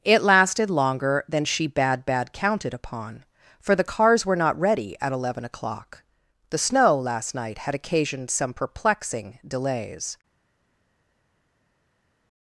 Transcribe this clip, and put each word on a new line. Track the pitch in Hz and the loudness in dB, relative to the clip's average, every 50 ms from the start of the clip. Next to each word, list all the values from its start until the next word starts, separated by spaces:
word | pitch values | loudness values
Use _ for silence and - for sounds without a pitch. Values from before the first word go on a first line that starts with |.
| _ | _
It | 202 214 220 - | 4 2 4 6
lasted | 202 190 190 185 190 - - 220 196 | 6 6 6 6 4 2 -2 -2 0
longer | 180 147 135 131 131 127 135 135 139 143 - - | 2 2 2 2 0 0 0 0 0 0 -2 -2
than | 151 151 151 | -2 -2 0
she | - - - 160 | 0 -2 -2 -4
bad | 143 - 143 131 131 131 127 131 | -2 0 2 2 2 2 0 0
bad | - 131 127 123 - - | -2 0 0 -2 -4 -6
counted | - - 202 220 202 - 127 123 | -2 0 0 0 0 -4 -6 -8
upon. | 120 - - 123 117 110 110 113 123 - _ _ _ _ _ _ _ | -8 -12 -10 -10 -10 -10 -10 -14 -16 -20 _ _ _ _ _ _ _
For | _ - 202 | _ 2 2
the | 185 185 | 2 2
cars | - - - 220 226 233 226 - | -2 2 4 6 6 6 4 4
were | 190 185 | 0 0
not | 175 165 151 - 147 | 2 2 0 2 2
ready | 170 202 220 147 107 98 - - | 2 2 2 0 -2 -8 -8 -4
at | - 139 | -4 -2
eleven | 135 127 127 123 120 123 117 | -2 -2 -4 -4 -6 -6 -10
o'clock; | 120 - - - 113 110 - - _ - - _ _ _ _ _ _ _ _ _ _ | -10 -12 -8 -8 -8 -8 -8 -12 _ -20 -20 _ _ _ _ _ _ _ _ _ _
the | - | -4
snow | 156 - - 247 269 262 202 151 | -2 -2 0 4 6 6 6 4
last | 135 127 123 117 113 - - - | 4 0 -2 -4 -4 -6 -6 -8
night | 131 117 110 107 - | -6 -8 -8 -10 -6
had | - 143 139 | -6 -4 -4
occasioned | 139 - - 175 160 151 - 147 131 131 123 | -4 -4 0 0 0 2 0 -4 -8 -6 -4
some | - - 147 127 120 | -2 -2 -2 -4 -4
perplexing | - 135 - _ - - 220 202 _ - - - 117 101 98 117 - - | -6 -6 -6 _ -2 0 0 0 _ -6 -8 -8 -8 -10 -12 -18 -20 -12
delays. | 135 131 127 131 135 131 120 107 98 - - - - - _ _ _ _ _ _ _ _ _ _ _ _ _ _ _ _ _ _ _ _ _ _ _ _ _ _ _ _ _ _ _ _ _ _ _ _ _ _ _ _ _ _ _ _ _ | -8 -6 -4 -4 -4 -4 -4 -6 -10 -12 -12 -12 -12 -12 _ _ _ _ _ _ _ _ _ _ _ _ _ _ _ _ _ _ _ _ _ _ _ _ _ _ _ _ _ _ _ _ _ _ _ _ _ _ _ _ _ _ _ _ _